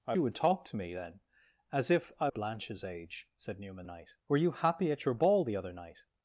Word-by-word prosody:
"I - - 0
you - - +3
would - - -1
talk 185 +1 +3
to - - -9
me, 90 -4 -6
then, 90 +1 -10 0.5
as 135 +1 +1
if 175 -1 +3
I 145 -2 +2
Blanche's 110 -5 -5
age," 85 -3 -10
said - - -8
Newman, 95 -2 -13
night. 85 -1 -16
"Were 145 - +4
you 170 +2 +3
happy 165 +1 +2
at 145 0 -2
your 135 - +2
ball 185 - +5
the 105 - -3
other 95 -2 -5
night?" 85 -1 -16
105 Hz, 230 wpm, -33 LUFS, -, 0.5 s, ball